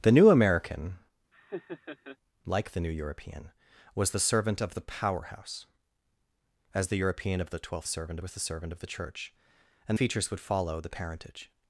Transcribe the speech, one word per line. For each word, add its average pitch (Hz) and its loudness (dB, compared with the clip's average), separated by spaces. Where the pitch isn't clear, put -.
The 110 8
new 180 12
American, 95 4
like 98 -2
the - -6
new 85 -2
European, - -10
was 98 0
the 101 -2
servant 107 2
of 101 -4
the 92 -6
powerhouse, - -6
as 95 0
the 101 0
European 95 -2
of 85 -4
the 82 -8
twelfth - -8
servant 82 -6
was 90 -10
the - -12
servant 82 -6
of 85 -12
the - -10
Church, - -10
and 110 2
features 117 0
would 101 -6
follow 85 -2
the 82 -12
parentage. - -12